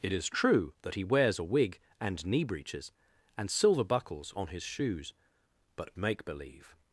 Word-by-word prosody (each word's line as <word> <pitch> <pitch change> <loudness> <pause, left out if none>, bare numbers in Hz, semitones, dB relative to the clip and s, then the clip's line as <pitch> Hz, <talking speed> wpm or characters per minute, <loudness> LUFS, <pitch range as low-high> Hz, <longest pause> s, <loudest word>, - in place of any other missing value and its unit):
It 95 - -2
is 85 -4 0
true - - +3
that - - -7
he 100 - -3
wears 130 -2 +4
a - - -3
wig 80 - +2 0.2
and 95 -6 -4
knee 135 - +2
breeches, 70 - -7 0.5
and 105 -2 -5
silver 205 - +5
buckles 125 - -3
on 100 0 -4
his 90 -1 -9
shoes; 105 - -4 0.6
but - - -9
make - - -2
believe. 70 -1 -12
95 Hz, 175 wpm, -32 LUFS, 85-125 Hz, 0.6 s, silver